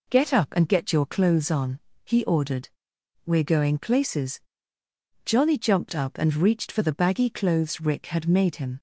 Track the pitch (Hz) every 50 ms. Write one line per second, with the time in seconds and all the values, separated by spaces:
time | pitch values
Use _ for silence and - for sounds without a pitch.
0 | _ _ - 254 294 - 285 214 151 - - 180 170 - 202 170 - - - 151
1 | 143 _ - - 190 180 170 160 147 - 160 143 131 127 131 - _ - - _
2 | _ - 233 240 220 - 175 151 143 139 135 127 - - _ _ _ _ _ _
3 | _ _ _ _ _ 165 170 165 151 - 160 151 147 147 147 143 - - 240 269
4 | 277 - - 156 135 131 - - _ _ _ _ _ _ _ _ _ _ _ _
5 | _ _ _ _ _ - 220 240 294 311 320 226 - 226 202 175 - - - 156
6 | 135 135 _ - 165 156 147 147 170 208 226 - - - - - 156 156 147 -
7 | 185 180 190 - 247 233 _ - 208 180 165 160 160 156 - - 160 151 147 135
8 | - - 160 170 160 165 175 190 196 180 - - 139 127 127 135